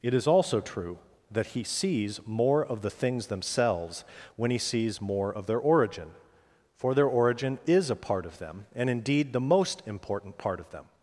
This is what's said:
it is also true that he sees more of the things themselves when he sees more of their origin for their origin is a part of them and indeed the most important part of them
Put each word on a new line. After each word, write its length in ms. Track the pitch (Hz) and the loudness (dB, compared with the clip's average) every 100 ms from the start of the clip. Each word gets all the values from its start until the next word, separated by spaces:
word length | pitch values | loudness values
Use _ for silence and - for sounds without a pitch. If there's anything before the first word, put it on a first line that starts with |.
it 120 | 139 | 2
is 140 | 123 143 | 2 6
also 340 | 180 180 110 | 4 4 0
true 360 | - - 87 87 - _ _ | -2 -8 -8 -10 -16 _ _
that 180 | 107 107 | -2 -2
he 160 | 123 | -4
sees 560 | 110 - 196 135 104 104 | -4 -2 0 0 -2 -6
more 400 | 113 110 123 147 | -6 0 2 2
of 160 | - 113 | 0 -4
the 80 | 101 | -4
things 380 | - 123 127 107 | -2 -2 -2 -4
themselves 760 | 95 - - 120 87 85 82 - - - | -6 -2 2 2 2 -4 -10 -14 -20 -18
when 160 | - 117 | -4 -2
he 60 | 120 | 0
sees 420 | - 117 113 101 | 0 0 0 -2
more 340 | 101 98 98 | -2 -2 -2
of 140 | 104 | -4
their 140 | 101 117 | -2 0
origin 520 | 143 160 117 - 78 - - _ _ _ _ | 4 4 4 -2 -14 -18 -20 _ _ _ _
for 200 | _ 127 | _ 2
their 120 | 135 143 | 4 4
origin 520 | 120 120 120 131 131 - | 4 4 2 -2 -2 2
is 220 | 180 160 | 2 2
a 60 | |
part 300 | 107 - 98 | -4 -2 -2
of 140 | 85 - | -2 -12
them 260 | 80 87 101 | -12 -12 -12
and 160 | 117 127 | -2 0
indeed 440 | 120 113 143 143 | 0 0 0 2
the 80 | 123 | -2
most 420 | 131 185 180 - | 2 4 2 -4
important 520 | 110 101 - 101 98 - | -8 -10 -6 -6 -6 -6
part 220 | 107 90 | -4 -4
of 100 | 87 | -8
them 140 | 80 69 _ | -16 -16 _